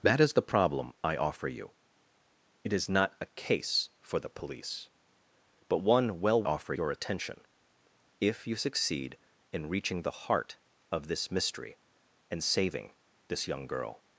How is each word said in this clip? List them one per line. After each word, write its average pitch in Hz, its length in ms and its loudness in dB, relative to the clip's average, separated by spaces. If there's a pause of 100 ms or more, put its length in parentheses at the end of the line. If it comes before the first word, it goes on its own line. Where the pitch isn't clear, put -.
That 117 160 6
is 151 140 6
the 123 80 6
problem 71 520 2 (100)
I 80 120 0
offer 73 320 -2
you. 62 240 -8 (920)
It 104 100 0
is 95 160 0
not 95 320 4
a - 40 -4 (100)
case - 540 0 (120)
for - 180 -2
the - 100 -6
police - 600 -10 (840)
but 87 120 4
one 110 360 4
well 107 240 4
offer 78 360 -2
your 80 120 0
attention, - 460 -4 (880)
if 101 260 0
you 113 80 -2
succeed 71 600 -4 (360)
in 78 160 -4
reaching 92 340 -2
the 71 80 0 (180)
heart 90 260 2 (340)
of 76 200 -4
this 82 240 -4
mystery 73 420 -4 (560)
and 85 100 -4
saving 73 500 -2 (360)
this - 220 -6
young 69 180 -6
girl. 64 320 -6 (200)